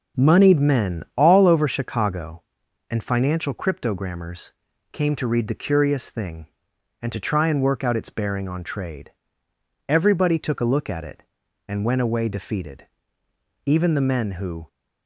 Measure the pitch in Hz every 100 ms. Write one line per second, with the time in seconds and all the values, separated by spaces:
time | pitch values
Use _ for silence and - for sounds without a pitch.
0 | _ - 139 175 196 160 147 131 98 85
1 | - - 156 196 190 165 147 - 127 123
2 | 104 92 80 80 _ _ _ _ _ 117
3 | - 120 135 160 147 117 - - 117 92
4 | 95 87 85 87 - _ _ _ _ -
5 | 147 147 120 120 110 110 - 147 143 139
6 | - - 92 82 80 _ _ _ _ _
7 | 117 117 - 151 160 147 135 131 127 117
8 | - - 104 98 95 90 85 - 90 73
9 | - _ _ _ _ _ _ _ - 160
10 | 190 180 180 165 - 143 120 139 - 85
11 | 78 - _ _ _ _ - 101 107 127
12 | 120 113 113 101 - 104 82 65 - _
13 | _ _ _ _ _ _ - 156 170 151
14 | 135 127 107 87 95 82 80 _ _ _